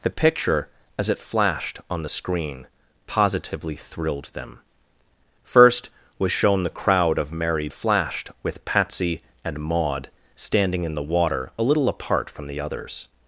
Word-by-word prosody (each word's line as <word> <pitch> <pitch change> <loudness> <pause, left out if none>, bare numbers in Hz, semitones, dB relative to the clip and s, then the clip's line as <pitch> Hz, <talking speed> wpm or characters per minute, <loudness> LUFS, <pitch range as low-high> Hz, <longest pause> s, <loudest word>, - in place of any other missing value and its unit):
The - - +2
picture, 160 0 +2 0.3
as - - 0
it - - +1
flashed - - 0
on 90 -2 -3
the 75 - -5
screen, 75 -7 -3 0.4
positively 80 -2 0
thrilled 75 -3 -6
them. - - -10 0.8
First 125 -1 +7 0.3
was 95 -1 +1
shown 100 -3 +3
the 85 - -1
crowd 90 -5 +2
of 75 +2 -2
merry 80 -2 -1
flashed, - - 0
with - - -6
Patsy 85 -3 +1 0.2
and 75 - -5
Maud 75 -3 -2 0.3
standing 90 -4 +1
in 80 -2 -4
the 75 - -3
water 80 -5 0
a 115 - 0
little 145 +1 +3
apart - - -1
from 70 -1 -11
the 70 +1 -6
others. 75 - -6
80 Hz, 150 wpm, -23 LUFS, 75-95 Hz, 0.8 s, First